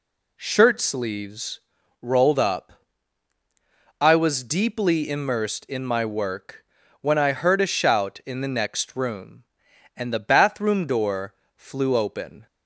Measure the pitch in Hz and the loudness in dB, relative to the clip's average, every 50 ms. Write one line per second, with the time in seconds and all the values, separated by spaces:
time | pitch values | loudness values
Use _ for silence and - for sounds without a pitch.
0 | _ _ _ _ _ _ _ _ - - - - 214 247 208 - - - - 131 | _ _ _ _ _ _ _ _ -10 -2 4 6 6 6 6 0 -6 -6 -4 -4
1 | 120 113 104 104 104 101 104 113 - - - - _ _ _ _ _ _ _ _ | -4 -4 -4 -6 -8 -10 -12 -12 -12 -12 -14 -16 _ _ _ _ _ _ _ _
2 | - 120 131 123 127 147 151 135 117 101 92 85 _ _ - _ _ _ _ _ | -4 0 2 4 4 4 4 2 0 0 -2 -4 _ _ -20 _ _ _ _ _
3 | _ _ _ _ _ _ _ _ _ _ _ _ _ _ _ _ _ _ _ _ | _ _ _ _ _ _ _ _ _ _ _ _ _ _ _ _ _ _ _ _
4 | 143 156 165 165 165 160 143 127 127 110 143 180 214 233 - - 202 185 170 160 | 4 4 6 6 4 0 0 -2 -6 -4 -2 -2 -2 -2 -2 0 0 0 0 0
5 | 151 127 143 147 143 135 123 113 110 104 - - - - 135 131 131 127 120 117 | -2 -4 -4 -4 -4 -2 -2 -2 -2 -4 -6 -10 -10 -10 -8 -8 -4 -2 -2 -2
6 | 113 110 104 107 104 95 92 101 _ - - - _ _ _ _ _ _ _ _ | -2 -2 -4 -4 -4 -4 -6 -8 _ -18 -20 -20 _ _ _ _ _ _ _ _
7 | - 143 151 151 143 143 135 - 165 175 190 196 196 180 - - - 143 120 107 | -2 0 0 2 2 0 -2 0 2 2 2 2 0 -2 -2 0 2 2 2 2
8 | 98 98 _ - _ - 127 127 135 135 131 120 107 104 - - - - - 127 | 0 -4 _ -14 _ -10 -8 -6 -6 -4 -2 -4 -4 -4 -4 -8 -8 -6 -4 -4
9 | 131 123 110 95 95 110 107 120 _ _ _ _ _ _ _ _ _ _ _ - | -4 -4 -4 -8 -12 -16 -20 -20 _ _ _ _ _ _ _ _ _ _ _ -8
10 | 123 123 113 110 101 - 165 156 190 208 - - 208 208 208 196 170 139 131 113 | -6 -4 -4 -4 0 4 6 6 6 4 2 -2 -2 0 0 0 0 0 0 0
11 | 107 101 98 95 95 98 _ _ _ _ _ _ - - - 135 135 131 127 117 | 0 -2 -2 -4 -6 -10 _ _ _ _ _ _ -20 -12 -4 -2 0 2 2 2
12 | 107 98 _ 104 90 69 - - 110 _ _ _ _ | 0 0 _ -8 -10 -10 -14 -20 -20 _ _ _ _